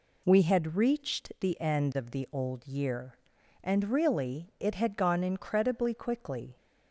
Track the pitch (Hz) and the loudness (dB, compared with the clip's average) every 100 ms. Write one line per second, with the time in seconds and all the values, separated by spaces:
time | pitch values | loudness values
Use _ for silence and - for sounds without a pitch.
0 | _ _ - 190 170 190 156 170 240 294 | _ _ 6 6 6 2 2 0 2 2
1 | - - - - 190 170 156 151 143 135 | -2 -8 -10 -4 -4 -2 0 2 2 0
2 | 120 135 135 139 131 127 139 135 139 123 | -4 -6 -4 -4 -4 -6 -8 -4 -2 -2
3 | 127 - _ _ _ _ - 202 202 269 | -8 -18 _ _ _ _ -2 0 0 2
4 | 320 175 127 139 170 _ 196 185 226 202 | 2 0 -2 -6 -10 _ -4 -2 -4 0
5 | 180 175 185 185 - 214 226 240 240 226 | 0 2 0 -4 -2 0 0 0 -2 -2
6 | - 240 - 127 120 - _ _ _ | -6 -6 -6 -8 -8 -16 _ _ _